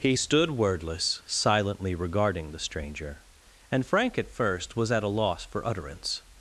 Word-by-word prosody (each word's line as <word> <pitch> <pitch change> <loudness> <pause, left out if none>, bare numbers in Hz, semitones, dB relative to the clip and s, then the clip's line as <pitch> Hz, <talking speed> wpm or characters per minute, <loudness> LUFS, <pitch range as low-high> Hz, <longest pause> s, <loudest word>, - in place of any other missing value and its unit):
He 135 -1 +4
stood 150 +5 +4
wordless, 95 - 0
silently 100 -3 +2
regarding 90 -2 -1
the 80 - -12
stranger, 75 0 -7 0.5
and 130 -1 +1
Frank 210 - +2
at - - -2
first 90 +4 -2
was 115 0 +1
at 110 -3 +3
a - - 0
loss 105 +2 0
for - - -6
utterance. - - -4
100 Hz, 160 wpm, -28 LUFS, 85-115 Hz, 0.5 s, He